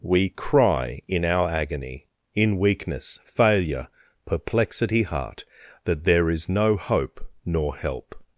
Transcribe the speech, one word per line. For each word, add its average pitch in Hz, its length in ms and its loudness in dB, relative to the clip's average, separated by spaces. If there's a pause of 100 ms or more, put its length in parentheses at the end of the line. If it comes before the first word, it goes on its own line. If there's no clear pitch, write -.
We 90 260 2
cry 73 760 2
in 90 160 0
our 87 240 2
agony, 73 600 -6 (260)
in 107 240 0
weakness, 92 680 -2
failure, 92 640 0 (380)
perplexity 110 800 -2
heart, 67 420 -6 (400)
that 82 200 -2
there 85 260 4
is 82 180 -4
no 104 260 2
hope 90 480 -2 (220)
nor 78 300 -2
help. - 480 -8 (140)